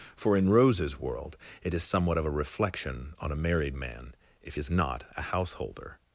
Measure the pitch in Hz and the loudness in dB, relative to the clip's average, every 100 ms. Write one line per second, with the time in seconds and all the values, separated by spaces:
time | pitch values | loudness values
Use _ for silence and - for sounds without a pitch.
0 | - - 110 101 95 110 131 95 76 71 | -20 -2 2 4 6 8 6 4 -2 -4
1 | 65 62 67 - - - 90 82 - 95 | -6 -6 -8 -14 -20 -8 -4 0 2 2
2 | 87 80 78 73 71 - 101 - - 64 | 2 2 0 -2 -4 -2 -2 -2 -6 -6
3 | 65 - - 73 82 85 71 67 65 58 | -10 -8 -4 -2 2 2 0 -4 -8 -10
4 | 60 - _ _ - 76 73 87 73 62 | -16 -18 _ _ -8 -6 0 0 0 -4
5 | - - - 90 90 - 52 - - - | -8 -8 -4 -2 -2 -6 -8 -8 -16 -18
6 | _ | _